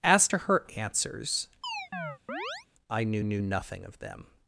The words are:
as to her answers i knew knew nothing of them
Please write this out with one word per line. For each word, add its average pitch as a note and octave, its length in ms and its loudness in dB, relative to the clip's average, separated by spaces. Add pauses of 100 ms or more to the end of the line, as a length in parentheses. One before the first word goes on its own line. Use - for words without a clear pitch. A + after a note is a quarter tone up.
as F#3+ 240 8
to F#3+ 120 0
her - 260 2 (120)
answers - 720 -4 (1400)
i A2+ 140 0
knew G#2+ 200 0
knew G#2 200 -2
nothing F#2+ 440 -4
of - 140 -16
them - 300 -14 (180)